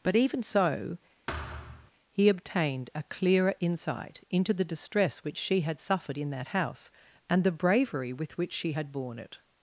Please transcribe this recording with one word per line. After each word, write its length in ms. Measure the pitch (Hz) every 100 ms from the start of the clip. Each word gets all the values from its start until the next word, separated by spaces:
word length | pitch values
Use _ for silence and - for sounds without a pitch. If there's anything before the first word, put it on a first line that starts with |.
But 120 | 180
even 260 | 202 262 262
so, 540 | 220 202 175 135 - 175 _ _ - - - - - - - _ _
he 180 | - 202
obtained 640 | 185 - 190 156 131 123
a 80 | 151
clearer 520 | - - 185 185 185 -
insight 640 | 175 170 - 120 - - _
into 240 | 175 185
the 120 | 185
distress 580 | 170 160 - 208 180 -
which 140 | 151 -
she 240 | - 190
had 200 | 156 156
suffered 380 | - 190 - 139
in 140 | 143
that 180 | 135 127
house, 440 | 196 120 - - _ - _ -
and 160 | 180
the 80 | 185
bravery 600 | 160 180 214 269 143 123
with 260 | 127 156 -
which 140 | 175
she 200 | - 165
had 220 | 151 147
borne 260 | 139 127 117
it. 220 | - - _ _